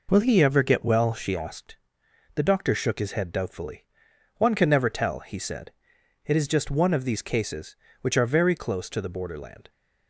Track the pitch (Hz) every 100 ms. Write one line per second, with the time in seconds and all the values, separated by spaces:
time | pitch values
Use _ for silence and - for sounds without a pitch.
0 | - 202 240 214 143 139 - 127 110 113
1 | 117 110 - 90 78 - - - _ _
2 | _ _ _ - 156 190 - 107 127 -
3 | 104 - 90 95 92 - 87 90 _ _
4 | _ _ _ _ 233 220 160 143 120 -
5 | 104 65 - 95 - 80 - _ _ _
6 | _ _ - 151 143 156 - 143 180 156
7 | 127 110 - 120 104 78 - _ _ _
8 | 127 135 120 151 175 170 - 95 - 110
9 | 92 92 90 76 64 - - _ _ _